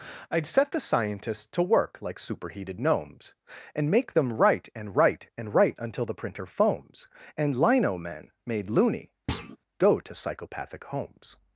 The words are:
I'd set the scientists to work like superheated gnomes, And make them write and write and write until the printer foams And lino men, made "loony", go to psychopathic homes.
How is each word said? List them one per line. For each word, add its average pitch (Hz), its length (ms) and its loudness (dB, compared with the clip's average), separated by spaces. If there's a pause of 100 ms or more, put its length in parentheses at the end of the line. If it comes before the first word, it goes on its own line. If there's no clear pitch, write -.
(300)
I'd 165 160 0
set 277 240 2
the 330 80 -2
scientists 107 680 -2
to - 120 0
work 180 400 2
like 95 160 -6
superheated 92 640 -8
gnomes, 95 560 -2 (400)
And 151 160 0
make 226 220 2
them 131 200 2
write 143 400 4
and 107 220 -10
write 143 420 2
and 110 160 -8
write 180 240 4
until 117 300 -4
the 107 80 -6
printer 95 340 -8
foams - 640 -2 (280)
And 147 200 0
lino 160 400 4
men, 85 340 -10 (140)
made 107 240 -4
"loony", 156 420 0 (680)
go 180 200 6
to - 160 -12
psychopathic - 720 -8
homes. - 540 -10 (160)